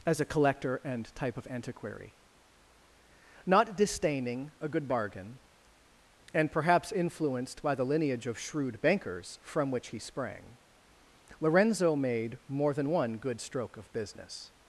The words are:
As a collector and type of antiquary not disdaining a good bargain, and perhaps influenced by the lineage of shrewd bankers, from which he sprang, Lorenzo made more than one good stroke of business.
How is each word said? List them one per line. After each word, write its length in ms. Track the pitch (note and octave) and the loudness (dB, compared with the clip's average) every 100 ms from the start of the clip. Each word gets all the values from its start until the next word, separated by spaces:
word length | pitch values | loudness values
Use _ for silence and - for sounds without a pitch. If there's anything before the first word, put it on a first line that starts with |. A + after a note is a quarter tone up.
As 140 | - D3+ | 2 2
a 60 | |
collector 560 | C#3+ D#3 C#3+ C3+ C3+ B2+ | 2 4 4 4 -2 -4
and 300 | D3 B2 A2 | -4 -6 -8
type 220 | - C3 B2 | -4 -4 -4
of 100 | - | -8
antiquary 680 | B2 A#2+ - G#2+ G2+ G2 - - _ _ _ - - _ - - - - - | -8 -8 -10 -10 -10 -14 -20 -20 _ _ _ -20 -20 _ -20 -20 -20 -20 -10
not 300 | - F#3 E3 | 4 4 4
disdaining 760 | F3+ G#3 - E3 C#3 B2 B2 D3 - | 2 0 2 0 0 -2 -4 -8 -8
a 80 | D#3 | -4
good 200 | D#3+ C3+ | -4 0
bargain, 520 | B2 G#2 G2+ F#2+ C3 - _ - _ - _ _ _ - | -2 -2 -8 -14 -16 -20 _ -20 _ -20 _ _ _ -4
and 180 | E3 D#3 | 0 2
perhaps 400 | D#3+ D#3 F3 - | 2 4 4 4
influenced 720 | F#3+ F3 - D3+ B2 C3 - | -2 -2 0 -2 0 -4 -4
by 120 | D3+ | -2
the 120 | C3+ B2+ | 0 2
lineage 400 | D#3 D3+ B2 B2 | 2 2 0 -4
of 120 | A2+ | -6
shrewd 420 | - D#3 C3 G#2+ | -6 -4 -4 2
bankers, 580 | D3 G3 - F2+ F2 - | 2 4 0 -8 -10 -16
from 280 | - D#3+ C#3 | -4 -2 0
which 180 | B2+ - | -2 -4
he 100 | A#2 | -12
sprang, 600 | - - A#2+ F#2+ F#2 B2 _ _ - - - - - - | -10 -8 -8 -8 -18 -20 _ _ -20 -20 -20 -20 -20 -2
Lorenzo 560 | D#3 E3+ A3 F#3 E3+ D3 | 4 6 6 4 4 4
made 420 | C3 A#2 A#2 A#2+ - | 2 0 -2 -6 -6
more 260 | C3+ D3 | 0 2
than 160 | C#3+ C#3+ | 2 2
one 260 | E3+ A#2+ A2+ | 2 0 -2
good 240 | C3 A2+ | -4 -6
stroke 380 | - C3+ G#2+ - | -6 -6 -6 -10
of 140 | F#2 | -8
business. 600 | A#2 G2+ - F#2 - - - | -6 -6 -10 -16 -16 -16 -20